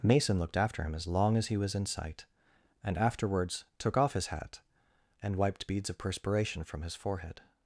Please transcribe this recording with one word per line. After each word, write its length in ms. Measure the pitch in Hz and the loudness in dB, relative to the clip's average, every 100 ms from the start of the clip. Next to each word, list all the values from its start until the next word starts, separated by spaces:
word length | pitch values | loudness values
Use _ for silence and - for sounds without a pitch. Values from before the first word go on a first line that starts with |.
Mason 360 | 110 139 - 95 | 8 6 6 2
looked 180 | 82 - | 2 2
after 260 | 110 - | 0 0
him 120 | 80 | -4
as 100 | 78 | -4
long 320 | 85 90 104 113 | -2 2 4 4
as 100 | 107 | 2
he 100 | 104 | 0
was 180 | 101 | 0
in 100 | 101 | -2
sight, 400 | 98 - 80 78 - _ _ _ _ _ | -4 -4 -8 -12 -20 _ _ _ _ _
and 140 | 107 87 | -4 2
afterwards 680 | 117 - 107 95 90 - - _ | 0 2 0 0 0 -4 -10 _
took 200 | 113 127 | 0 2
off 160 | 139 | 2
his 140 | 98 - | 0 -4
hat, 340 | 76 - - _ _ _ _ _ _ | -6 -10 -16 _ _ _ _ _ _
and 140 | 104 | -4
wiped 320 | 95 98 - - | 2 0 0 -4
beads 220 | 98 98 | -4 -4
of 80 | 92 | -6
perspiration 680 | 98 - 98 104 107 85 | -6 -4 0 0 0 -4
from 180 | 80 76 | -8 -6
his 140 | 82 | -8
forehead. 460 | - - 95 82 82 - _ | -6 -4 -4 -6 -14 -20 _